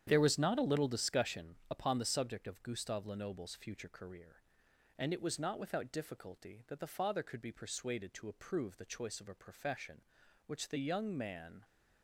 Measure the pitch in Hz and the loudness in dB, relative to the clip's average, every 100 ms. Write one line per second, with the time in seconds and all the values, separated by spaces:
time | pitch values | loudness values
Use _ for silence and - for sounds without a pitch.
0 | - 151 151 - 156 240 240 143 139 117 | 8 8 8 6 4 4 6 6 4 2
1 | - 135 113 104 82 87 - - 139 127 | 2 4 2 -2 -8 -14 -8 0 2 4
2 | 110 143 123 110 - 92 - 117 - 107 | 2 2 0 -4 -8 -8 -6 -4 -2 -2
3 | 104 101 101 92 85 - - 101 90 - | -2 -4 -4 -4 -8 -8 -8 -8 -10 -10
4 | 90 90 82 - _ _ _ _ _ - | -10 -10 -14 -20 _ _ _ _ _ -4
5 | 143 175 170 - 160 214 196 - 131 156 | 0 2 0 0 -2 -2 -2 -2 -2 -6
6 | 151 - 95 92 95 101 - 143 165 - | -6 -10 -10 -10 -12 -14 -10 -8 -6 0
7 | 196 196 - 123 117 - 110 - 123 120 | 2 2 -2 -6 -6 -8 -6 -4 0 0
8 | 95 - 110 - - 180 107 - - - | -2 -8 -8 -8 0 0 0 -4 -10 -4
9 | 113 - 101 92 - - 143 123 - 78 | -4 -4 -8 -12 -14 -6 -4 -2 -6 -12
10 | _ - - _ - 147 - 147 139 185 | _ -20 -20 _ -8 -6 -2 0 2 2
11 | 220 165 107 87 82 92 - _ _ _ | 0 0 0 -2 -8 -14 -20 _ _ _